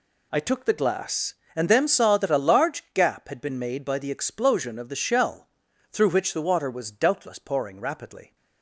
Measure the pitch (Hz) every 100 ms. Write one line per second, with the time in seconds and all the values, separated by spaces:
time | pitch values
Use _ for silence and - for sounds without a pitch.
0 | _ _ _ 147 - 262 - - 131 104
1 | - - - _ _ 160 165 226 294 -
2 | 220 208 190 143 139 220 330 - _ -
3 | 170 98 - 123 143 131 123 135 139 135
4 | 143 139 - - 262 208 120 113 123 135
5 | - 240 247 - _ _ _ _ _ -
6 | 208 175 185 165 156 175 139 123 110 104
7 | 165 196 - - - 139 104 95 123 151
8 | 107 90 87 _ _ _